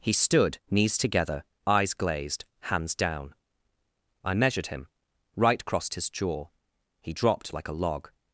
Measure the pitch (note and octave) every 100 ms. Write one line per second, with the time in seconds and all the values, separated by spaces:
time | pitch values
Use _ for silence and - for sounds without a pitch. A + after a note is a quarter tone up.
0 | - G#2 - E3 F#2 - _ G2+ G#2+ -
1 | A#2 F#2 E2 D2 - _ - G2+ G2 -
2 | F#2 D2+ D2 - - _ - F2 D#2+ -
3 | F2+ D2+ C#2+ - _ _ _ _ _ _
4 | _ _ F#2+ F#2+ C3 A2 D#2+ C#2 C#2 _
5 | _ _ _ - A#2 A#2+ - F2+ - -
6 | - - F#2+ D2+ D2 _ _ _ _ _
7 | - E2 A#2 G2+ - D2+ - D#2 F2 D2
8 | - _ _